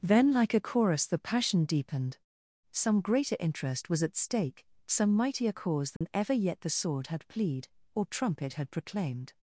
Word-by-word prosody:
Then 230 +9 +7
like 235 -3 +4
a - - +7
chorus 205 -9 +3
the 170 - -1
passion 220 -7 +2
deepened. 140 -4 -2 0.5
Some 215 -3 +3
greater 250 +8 +1
interest 145 -4 -3
was 165 -2 +1
at 160 +3 0
stake, 195 - -1 0.2
some 210 -3 +4
mightier 240 +1 +2
cause 150 -8 -2
than 165 - -5
ever 210 +7 +1
yet 195 -9 0
the 165 - -4
sword 150 -4 -1
had 160 -3 -7
plead, 155 - -3 0.3
or 210 -1 0
trumpet 155 - -3
had 145 -3 -6
proclaimed. 155 -7 -5
175 Hz, 170 wpm, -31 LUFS, 145-220 Hz, 0.5 s, Then